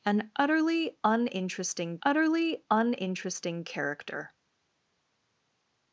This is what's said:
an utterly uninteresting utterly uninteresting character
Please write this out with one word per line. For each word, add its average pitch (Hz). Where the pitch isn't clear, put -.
an 208
utterly 320
uninteresting 185
utterly 320
uninteresting 185
character 147